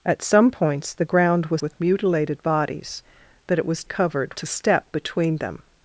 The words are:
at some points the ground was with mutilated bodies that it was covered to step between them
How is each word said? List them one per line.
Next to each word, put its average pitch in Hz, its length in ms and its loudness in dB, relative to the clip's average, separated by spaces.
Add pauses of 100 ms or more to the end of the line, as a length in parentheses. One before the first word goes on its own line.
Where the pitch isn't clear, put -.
at - 180 0
some 214 260 6
points 147 440 -2
the 175 120 -2
ground 175 420 2
was 160 140 -2
with - 200 -8
mutilated 170 640 0
bodies - 600 -2 (440)
that 175 120 0
it - 80 -2
was 160 180 -4
covered 151 520 -2
to - 100 -10
step - 460 0
between 160 460 -2
them 92 240 -8 (240)